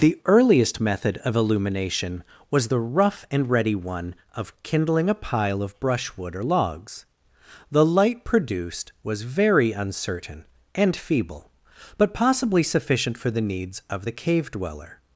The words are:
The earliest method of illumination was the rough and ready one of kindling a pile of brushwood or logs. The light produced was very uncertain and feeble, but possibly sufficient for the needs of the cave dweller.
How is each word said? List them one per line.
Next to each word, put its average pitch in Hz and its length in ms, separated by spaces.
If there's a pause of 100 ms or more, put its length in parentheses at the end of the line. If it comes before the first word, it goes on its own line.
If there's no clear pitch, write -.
The 156 240
earliest 196 560
method 104 420
of 113 120
illumination 98 880 (260)
was 127 200
the 127 100
rough 147 520
and 139 200
ready 113 240
one 90 400 (200)
of 110 280
kindling 160 480
a 214 40
pile 101 480
of 98 160
brushwood 120 560
or 95 80
logs. 107 640 (680)
The 151 120
light 196 380
produced 104 680 (100)
was 107 200
very 139 500
uncertain 92 720 (280)
and 190 220
feeble, 85 560 (460)
but 208 180
possibly 226 480
sufficient 131 560
for 123 140
the 113 80
needs 95 500
of 98 160
the 113 60
cave 170 400
dweller. 78 480 (160)